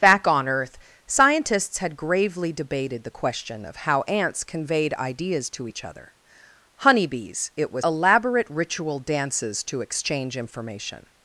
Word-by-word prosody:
Back 195 0 +9
on 135 -1 +4
Earth, 130 -1 -2 0.3
scientists 270 - +4
had 175 -5 -5
gravely 180 +2 0
debated 135 -6 -5
the - - -13
question 110 -3 -5
of - - -15
how 135 - +1
ants 205 -1 0
conveyed 155 -1 -2
ideas 130 +2 -4
to 125 - -8
each 110 - -10
other. - - -16 0.6
Honeybees, 155 - +3
it 150 - -1
was 130 +5 -3
elaborate 210 +9 +4
ritual 160 -1 -3
dances 135 -6 -2
to - - -5
exchange 130 -3 -3
information. 115 -3 -9
150 Hz, 140 wpm, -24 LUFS, 130-185 Hz, 0.6 s, Back